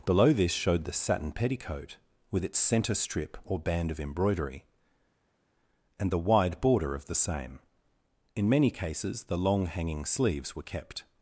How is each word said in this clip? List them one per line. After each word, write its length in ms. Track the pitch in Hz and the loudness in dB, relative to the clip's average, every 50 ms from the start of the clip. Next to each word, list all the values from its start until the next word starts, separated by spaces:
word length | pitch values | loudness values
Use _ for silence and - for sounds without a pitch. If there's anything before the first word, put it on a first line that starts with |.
| - | 2
Below 280 | - 90 90 110 151 151 | 4 6 6 6 6 6
this 180 | 107 90 82 | 4 2 2
showed 340 | - - - 95 87 85 78 | 0 0 2 2 2 2 0
the 80 | - - | -4 -6
satin 380 | - - - 95 - 76 76 | -4 0 0 -2 -2 -2 -6
petticoat 640 | - - 113 127 131 123 - - 78 71 69 - - _ _ _ _ _ _ _ | -4 -2 -2 -2 -2 -4 -6 -8 -8 -8 -8 -12 -18 _ _ _ _ _ _ _
with 120 | - 92 87 | -2 -2 -2
its 140 | - - | 0 0
centre 380 | - - - 117 113 107 - 104 | 0 2 4 2 2 2 2 0
strip 420 | - - - - 82 76 - - - - | -2 -2 -2 -4 -4 -4 -6 -10 -16 -6
or 140 | - 98 85 | -4 -4 -2
band 320 | 76 90 85 85 82 80 | 0 0 0 0 0 -2
of 80 | 80 78 | -2 -4
embroidery, 680 | 76 71 71 85 92 104 101 82 76 67 65 67 _ _ _ _ _ _ _ _ _ _ _ _ _ _ _ _ _ _ _ _ _ _ _ _ _ _ _ - | -6 -6 -2 0 2 2 2 0 -2 -6 -6 -12 _ _ _ _ _ _ _ _ _ _ _ _ _ _ _ _ _ _ _ _ _ _ _ _ _ _ _ -2
and 120 | 104 92 | -2 0
the 60 | 90 | 0
wide 420 | 85 85 95 110 107 92 90 85 - | 0 2 4 4 4 4 2 0 0
border 360 | - 131 127 104 82 69 69 | 2 4 4 4 2 -2 -4
of 100 | 71 - | -6 -6
the 100 | - 85 | -4 -2
same. 440 | - - - 82 73 65 60 67 - _ _ _ _ _ _ _ _ _ _ _ _ _ _ _ | -2 0 0 -2 -6 -6 -10 -14 -16 _ _ _ _ _ _ _ _ _ _ _ _ _ _ _
In 140 | 107 101 104 | 0 2 4
many 220 | 131 147 147 120 | 4 4 4 2
cases 540 | - - 92 82 78 - - 101 110 113 - | 2 -2 -6 -4 -4 -4 -6 -6 -6 -6 -4
the 140 | - 92 87 | -4 -2 0
long 280 | 90 95 101 98 92 | 2 2 2 2 0
hanging 380 | 85 80 95 82 82 78 76 73 | -2 -2 -4 -4 -4 -4 -4 -4
sleeves 520 | - - - 131 107 78 71 67 - - | -4 -2 0 0 0 0 -2 -6 -8 -10
were 60 | 80 | -10
kept. 420 | - - - 82 - _ - - - _ _ _ | -10 -8 -10 -10 -10 _ -16 -16 -16 _ _ _